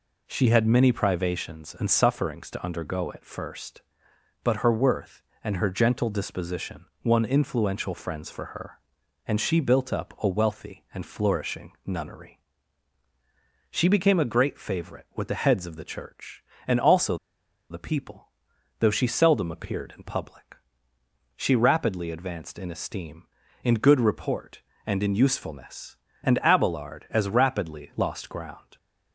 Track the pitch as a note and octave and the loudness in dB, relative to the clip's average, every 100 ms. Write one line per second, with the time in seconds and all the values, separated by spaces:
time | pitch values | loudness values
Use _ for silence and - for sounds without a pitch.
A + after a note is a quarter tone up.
0 | _ _ _ - A#2+ A#2 A2 A#2+ C3 A#2+ | _ _ _ 0 4 4 6 6 4 4
1 | G#2 F2+ F2+ F2 - D#2+ D#2 - G2+ - | 0 2 0 -2 -6 -12 -14 -6 -2 2
2 | B2 - E2+ D2+ - - F2 E2+ D2+ F#2 | 2 2 -4 -4 -12 -8 -6 -6 -4 -4
3 | D#2+ - - - D2+ - - - _ _ | -4 -8 -12 -8 -8 -10 -16 -18 _ _
4 | _ _ _ _ B2 G#2+ A#2+ A2+ C3 D2+ | _ _ _ _ -2 2 2 4 2 0
5 | - - _ _ G#2 F#2+ G2+ F#2 A#2 B2 | -6 -20 _ _ -4 0 -2 2 2 2
6 | A#2 G#2 F#2 - F2 F2+ - D#2 - _ | -2 -2 -4 -6 -4 -6 -8 -14 -20 _
7 | A#2+ A#2 A2+ C#3 C#3+ B2 G2+ F#2+ - F2 | 2 2 4 0 2 0 0 -2 -6 -6
8 | - D#2+ D#2 - D#2 - - - _ _ | -6 -8 -8 -10 -10 -10 -14 -16 _ _
9 | _ _ - G#2+ - E3 B2 C3 B2+ E2+ | _ _ -4 -2 2 0 4 2 2 -6
10 | - - G#2 F#2 G2 - D#2 - _ F#2+ | -6 -2 -2 2 0 0 -16 -16 _ -10
11 | F2+ - G#2 E2+ - F2 E2 _ - F2+ | -10 -2 0 0 -4 -10 -14 _ -6 -4
12 | E2 E2 - _ _ _ _ _ _ _ | -6 -12 -18 _ _ _ _ _ _ _
13 | _ _ _ _ _ _ _ - F3+ G3 | _ _ _ _ _ _ _ 0 2 4
14 | G3 F#3 B2+ A#2+ C#3 - - F#2 E2+ - | 2 2 2 2 0 -2 -4 -4 -4 -14
15 | _ - G2 G#2 - A2 F2 D#2+ D2+ - | _ -8 -4 0 2 2 0 -10 -10 -10
16 | C#2+ - - - _ - - B2 C3+ F3 | -12 -16 -20 -20 _ -14 -2 2 4 4
17 | - F2 _ _ _ _ _ E2+ - D3+ | 2 -2 _ _ _ _ _ -14 -4 -4
18 | - - _ _ _ _ _ _ A2 - | -4 -18 _ _ _ _ _ _ 2 2
19 | B2 - E3 B2+ F2 F2+ - F#2 C#2 - | 0 4 4 4 0 -6 -6 -6 -8 -14
20 | - F#2+ - - _ - _ _ _ _ | -6 -6 -8 -20 _ -20 _ _ _ _
21 | _ _ _ _ - B2 B2 D#3+ A#2 F#2 | _ _ _ _ 0 4 4 4 0 -2
22 | E2+ E2 F2+ E2+ D#2 - F#2 D#2+ - G2+ | -6 -6 -6 -8 -10 -10 -8 -8 -8 -8
23 | E2 D#2+ _ _ _ _ B2 A2 C3 C#3+ | -8 -14 _ _ _ _ 0 4 6 6
24 | A2+ G2+ - A#2+ - - _ _ - G2 | 4 2 -4 -4 -6 -20 _ _ -4 0
25 | G2+ G2 C3 - - C#2+ - - - _ | 0 4 2 2 -8 -10 -14 -16 -16 _
26 | _ _ - B2 B2+ F3 G#2 D#2+ D2 D2+ | _ _ 0 2 4 4 2 0 -8 -12
27 | - A2+ G2 A2+ C3 G#2+ E2 D2+ C#2+ - | -2 0 2 4 4 2 -4 -8 -10 -2
28 | F2+ - - E2+ D#2 D2+ _ - _ _ | -2 -2 -10 -10 -10 -14 _ -20 _ _
29 | _ | _